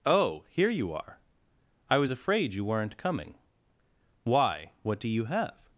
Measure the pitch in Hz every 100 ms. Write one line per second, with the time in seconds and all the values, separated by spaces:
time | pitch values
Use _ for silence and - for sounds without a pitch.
0 | 139 185 139 78 - - 208 208 95 78
1 | - - _ _ _ _ _ _ _ 139
2 | 139 127 - 214 139 95 101 110 107 -
3 | 180 143 76 - _ _ _ _ _ _
4 | _ _ 117 135 120 78 80 _ 107 104
5 | 117 113 110 196 208 - _